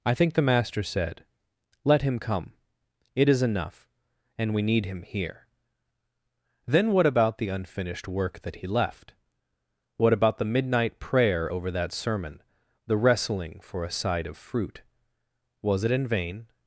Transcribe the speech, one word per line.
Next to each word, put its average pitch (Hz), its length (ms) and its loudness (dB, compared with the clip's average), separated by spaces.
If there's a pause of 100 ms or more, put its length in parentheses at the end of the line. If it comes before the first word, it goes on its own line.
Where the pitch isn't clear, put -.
I 120 80 2
think 165 200 2
the - 80 4
master 123 400 2
said: 87 440 -4 (580)
"Let 147 180 4
him 135 160 0
come; 104 360 -4 (640)
it 135 140 4
is 131 140 4
enough; 98 440 -4 (500)
and 110 160 -2
we 107 80 2
need 107 240 2
him 92 180 -8
here." - 440 -8 (1200)
Then 190 260 2
what 185 140 4
about 120 320 2
the 107 120 -2
unfinished 95 580 -6
work 92 340 -4
that - 160 -10
he 95 100 -10
left? 107 460 -4 (840)
What 113 160 4
about 110 240 2
the - 80 -2
midnight 120 540 -2
prayer 95 540 2
over 92 200 -4
that 87 220 -4
sermon, 90 500 -6 (440)
the 110 100 2
wrestling 101 640 0
for 87 240 -8
a 85 60 -6
side 87 360 -2
of 80 100 -10
fruit? - 460 -6 (800)
Was 98 200 0
it 113 80 0
in 131 160 0
vain? 104 420 -4 (200)